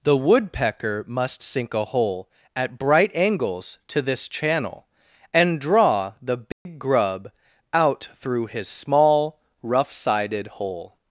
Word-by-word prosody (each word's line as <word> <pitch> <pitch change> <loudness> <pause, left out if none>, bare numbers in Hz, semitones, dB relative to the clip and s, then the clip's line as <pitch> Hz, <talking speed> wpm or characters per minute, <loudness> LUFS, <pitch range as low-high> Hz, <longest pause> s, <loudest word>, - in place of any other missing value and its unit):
The 145 -1 +4
woodpecker 130 - +1
must 125 +2 -2
sink 120 -4 -1
a 105 -1 0
hole 105 -5 -2 0.3
at 130 -1 -4
bright 150 +9 +4
angles 175 - -1
to 150 - 0
this 130 -2 0
channel 155 -4 -3 0.4
and 165 -2 +4
draw 150 - +3
the 125 -1 -3
big 150 - -16
grub 100 -9 0 0.4
out 160 -4 +2
through 120 -3 -4
his - - -6
small, 150 +1 +3 0.2
rough 125 +4 0
sided 105 0 0
hole. 95 -5 -9
130 Hz, 130 wpm, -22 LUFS, 110-150 Hz, 0.4 s, The